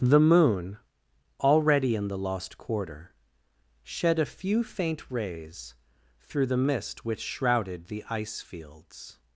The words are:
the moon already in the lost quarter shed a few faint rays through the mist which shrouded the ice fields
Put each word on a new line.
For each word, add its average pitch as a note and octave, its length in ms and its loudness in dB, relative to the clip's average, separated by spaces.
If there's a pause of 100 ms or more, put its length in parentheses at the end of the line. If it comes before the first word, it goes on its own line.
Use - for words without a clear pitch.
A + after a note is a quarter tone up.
the C3 160 8
moon B2+ 600 4 (600)
already C#3+ 520 4
in G#2 140 -2
the G2 100 -4
lost F#2+ 400 -4
quarter E2+ 560 -6 (720)
shed E3 340 0
a D#3 80 2
few G#3 380 -2
faint E3 480 -4
rays F2 640 -6 (440)
through C#3 280 -2
the B2+ 100 0
mist C3 480 -2
which A2+ 160 -4
shrouded G2 640 -2
the G#2 240 -8
ice A2 320 -6
fields - 760 -16 (160)